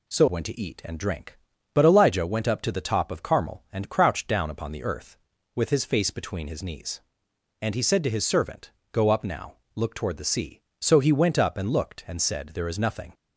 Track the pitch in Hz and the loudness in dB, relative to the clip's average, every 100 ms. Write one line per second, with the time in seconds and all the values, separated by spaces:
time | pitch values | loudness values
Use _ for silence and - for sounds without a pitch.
0 | _ - 143 87 78 90 92 - - 80 | _ 2 2 2 -6 -6 -8 -8 -12 -6
1 | 101 85 - _ _ _ _ - 156 196 | -4 -6 -12 _ _ _ _ 4 6 8
2 | 170 90 85 110 113 107 - 95 - 98 | 6 2 -2 -2 -2 -2 -2 -4 -2 -2
3 | - 90 - 156 76 - _ 95 101 - | -2 -6 0 0 0 -10 _ -10 -4 2
4 | 165 - - 107 78 76 76 76 101 78 | 2 2 -2 -2 -2 -6 -8 -6 -6 -6
5 | - - _ _ _ - 117 139 - 117 | -10 -20 _ _ _ -4 0 0 0 0
6 | 101 - - 92 76 80 92 76 - - | 0 -4 -8 -6 -6 -8 -8 -8 -10 -12
7 | _ _ _ _ _ _ 110 110 120 151 | _ _ _ _ _ _ -4 -2 0 0
8 | 139 107 - 180 117 - - _ _ - | 0 -2 0 0 0 -8 -20 _ _ 2
9 | 107 110 101 80 95 _ _ - 110 - | 4 2 0 -6 -10 _ _ -6 -6 -2
10 | 101 80 78 - 82 - _ _ - 156 | -4 -4 -4 -4 -6 -12 _ _ 4 4
11 | 135 139 170 - 92 - 98 143 - - | 6 4 2 2 0 0 -2 -2 -2 -10
12 | - 85 - 71 71 - 85 87 110 - | -10 -4 -4 -4 -6 -6 -4 -2 -2 -4
13 | - - _ | -16 -20 _